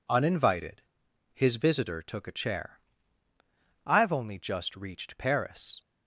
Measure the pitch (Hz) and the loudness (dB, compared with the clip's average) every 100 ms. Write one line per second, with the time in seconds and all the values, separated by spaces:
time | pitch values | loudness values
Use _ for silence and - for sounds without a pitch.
0 | - 120 151 180 127 87 78 - _ _ | 2 2 4 4 4 2 -6 -14 _ _
1 | _ _ _ - 131 117 156 151 104 82 | _ _ _ 2 2 4 2 2 -2 -6
2 | - 104 92 - 120 90 - - _ _ | -8 -10 -8 -6 -4 -4 -8 -16 _ _
3 | _ _ _ _ _ _ _ _ - 175 | _ _ _ _ _ _ _ _ 2 4
4 | 220 151 110 95 - 92 - 95 98 87 | 4 0 -4 -8 -4 -4 -4 -10 -12 -10
5 | - - 127 139 - - - - _ _ | -14 -6 -2 -2 -2 -2 -2 -2 _ _